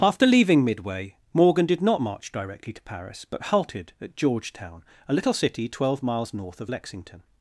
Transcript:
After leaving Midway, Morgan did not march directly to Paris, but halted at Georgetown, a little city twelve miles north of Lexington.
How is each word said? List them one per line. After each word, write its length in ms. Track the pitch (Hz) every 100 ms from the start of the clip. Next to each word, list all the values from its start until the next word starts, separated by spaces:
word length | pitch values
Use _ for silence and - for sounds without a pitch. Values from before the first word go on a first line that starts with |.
After 220 | 196 -
leaving 400 | 254 247 190 156
Midway, 500 | 123 101 95 95 98 _ _
Morgan 360 | 160 175 175 170
did 120 | 170
not 220 | 202 196
march 320 | 110 101 -
directly 400 | 110 98 98 -
to 100 | 104
Paris, 420 | - 92 95 - -
but 120 | - -
halted 440 | 208 - 98 - _
at 160 | - -
Georgetown, 680 | 147 117 - - 90 85 _ _ -
a 40 |
little 200 | 147 262
city 340 | 226 139 - 117
twelve 340 | - 135 139
miles 300 | 127 117 117
north 300 | 104 92 90
of 100 | 110
Lexington. 540 | 123 - 98 - 92 _ _